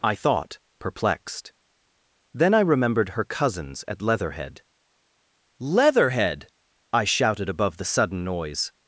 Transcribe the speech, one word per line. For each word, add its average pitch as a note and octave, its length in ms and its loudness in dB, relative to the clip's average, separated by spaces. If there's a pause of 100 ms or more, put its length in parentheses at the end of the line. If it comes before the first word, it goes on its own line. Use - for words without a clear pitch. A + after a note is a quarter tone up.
I A2 120 0
thought G#2 460 -2 (200)
perplexed. - 720 -4 (800)
Then E3+ 200 4
I A3 80 6
remembered A#2+ 500 2
her A2 140 -4
cousins F2 640 -4
at G2+ 140 -10
Leatherhead. D#2+ 600 -2 (960)
"Leatherhead!" C3 880 2 (460)
I A#2 120 2
shouted G#2 440 0
above F#2+ 280 -2
the F2+ 80 -8
sudden F#2+ 380 -2
noise. E2+ 480 -6 (160)